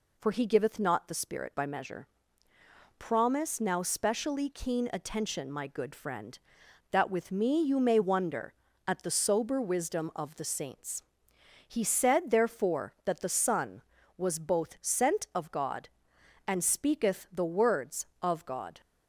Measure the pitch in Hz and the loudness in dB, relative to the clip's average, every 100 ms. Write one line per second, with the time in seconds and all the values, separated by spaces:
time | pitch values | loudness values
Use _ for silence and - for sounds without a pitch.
0 | _ _ 220 208 226 214 220 - 185 170 | _ _ -4 0 4 4 4 0 2 2
1 | - 165 - 135 - - 143 143 - - | 0 -8 -6 -6 -6 -4 -4 -6 -10 -12
2 | - _ _ _ _ _ - - - _ | -14 _ _ _ _ _ -20 -20 -20 _
3 | - 226 240 277 311 - 214 180 180 - | -2 2 2 2 -2 -2 0 0 -2 0
4 | 202 233 208 277 285 - - 247 240 185 | 0 0 -4 -2 -4 -4 -2 -2 -2 -4
5 | - 214 214 - 135 143 139 - 135 - | -6 -4 -4 -4 -6 -6 -6 -6 -8 -8
6 | 147 120 107 - _ _ - - _ 185 | -8 -8 -10 -16 _ _ -20 -20 _ 2
7 | - 180 - 190 233 311 294 269 247 226 | 2 -2 -4 0 2 2 2 4 4 4
8 | 185 190 180 139 - _ _ _ - 185 | 4 2 0 -4 -8 _ _ _ -4 -4
9 | 170 - - 208 233 269 208 180 165 170 | -2 0 2 2 2 -2 0 -2 0 -4
10 | 160 - 151 - 156 - 143 - - - | -4 -6 -8 -8 -6 -6 -6 -8 -10 -12
11 | _ _ _ _ - - _ 233 208 - | _ _ _ _ -20 -20 _ -4 0 4
12 | 254 302 349 226 233 - 196 151 101 _ | 4 4 4 4 4 2 0 0 -4 _
13 | - 175 180 - - 202 123 95 _ _ | -4 -4 -2 0 2 0 -2 -10 _ _
14 | _ - 185 160 156 170 160 - - - | _ -4 -2 -2 0 0 0 -8 -4 0
15 | 262 427 - 185 160 151 135 - - _ | 2 0 -2 -6 -4 -4 -4 -6 -12 _
16 | _ _ - _ - 190 - - - 311 | _ _ -20 _ -4 0 0 0 0 2
17 | 208 190 - 180 170 175 233 175 123 - | 0 0 -8 -4 -2 2 2 2 -4 -10
18 | - _ 180 165 - 131 90 - _ _ | -12 _ -2 -2 -4 -8 -8 -14 _ _